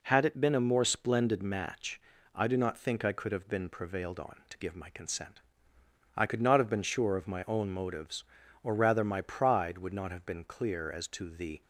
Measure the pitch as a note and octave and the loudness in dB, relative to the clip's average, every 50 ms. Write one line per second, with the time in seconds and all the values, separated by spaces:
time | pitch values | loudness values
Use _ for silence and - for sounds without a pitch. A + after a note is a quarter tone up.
0 | _ - C3 C3+ C#3 D3+ - C3+ C3+ D3 D3 B2+ B2 B2 B2 B2 A#2+ - - - | _ 4 4 4 4 2 2 2 2 4 4 4 4 4 4 4 4 2 0 -2
1 | - B2 B2 A#2+ A#2+ A2+ A2 F#2+ G2+ G2 G2 F#2+ E2+ - - _ - - - - | 0 2 4 4 4 2 2 0 0 -4 -2 -2 -4 -6 -8 _ -10 -12 -12 -12
2 | _ - _ _ _ _ _ - G#2 A#2 B2+ B2+ B2 A2+ - - - C3+ A#2 A2 | _ -20 _ _ _ _ _ -2 0 2 4 2 2 0 0 -2 -4 -4 -2 0
3 | - G#2 G2 - - A2 G2+ F#2+ F#2+ - G#2 F#2+ F#2 F2 - - F2+ F2 F#2+ F#2 | 0 -2 -2 0 0 0 0 0 -2 -4 -4 -4 -4 -6 -8 -10 -10 -6 -6 -6
4 | F2+ F2 F2+ D#2+ D2+ - - - _ _ - _ - E2+ E2 F2 D2+ - _ - | -4 -6 -6 -8 -10 -12 -14 -18 _ _ -12 _ -8 -8 -8 -8 -16 -14 _ -14
5 | E2+ - - - - - - - _ _ _ _ _ _ _ - _ _ _ _ | -10 -8 -8 -8 -10 -12 -16 -20 _ _ _ _ _ _ _ -20 _ _ _ _
6 | _ _ _ - A2 - - A2 A#2 B2+ C#3 C#3 B2 G#2+ A2 G#2 F#2 - - - | _ _ _ -2 -2 0 0 0 4 6 6 6 6 2 0 -2 -2 -2 0 0
7 | A#2 G2+ F#2+ F#2+ - G2+ F#2 F2+ F#2 - A2+ A2 G#2 G2 F#2 F#2 F#2+ F#2 F2 D#2 | 2 2 0 -2 -2 -4 -6 -6 -4 -2 -2 -2 -2 -2 -4 -4 -4 -6 -6 -8
8 | D#2+ - - - - _ - - - - - _ - B2 G#2+ G#2+ A2+ A2+ A2+ A2 | -10 -10 -12 -14 -14 _ -20 -20 -20 -20 -20 _ -4 -2 2 4 6 6 6 6
9 | G#2+ G#2 G2 F#2+ F#2 - - - C3+ C3 B2 G2+ F2 E2+ F2+ F2+ F2+ F#2 F#2+ G2 | 2 2 0 -2 -4 -6 -2 2 4 4 4 4 2 -2 -6 -8 -8 -6 -6 -6
10 | F#2+ F#2 F2+ F2+ - - F2 E2+ E2 - - - B2+ A2 F#2 E2+ D#2+ D#2 - E2 | -6 -6 -8 -10 -8 -8 -8 -8 -10 -14 -8 -4 -4 -2 -2 -4 -4 -6 -6 -8
11 | - - - - G2+ E2+ D#2+ E2 F2 D#2+ D#2 - _ | -8 -10 -8 -10 -10 -10 -8 -8 -8 -8 -8 -10 _